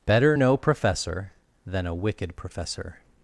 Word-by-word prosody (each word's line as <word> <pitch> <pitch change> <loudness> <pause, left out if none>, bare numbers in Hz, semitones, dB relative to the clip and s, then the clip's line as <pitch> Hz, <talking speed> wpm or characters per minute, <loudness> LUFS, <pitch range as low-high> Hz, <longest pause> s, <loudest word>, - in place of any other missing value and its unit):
Better 130 +9 +6
no 130 -2 +5
professor 100 - 0 0.3
than 95 -1 -4
a 85 - -4
wicked 95 -1 -4
professor. - - -9
100 Hz, 130 wpm, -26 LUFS, 90-130 Hz, 0.3 s, Better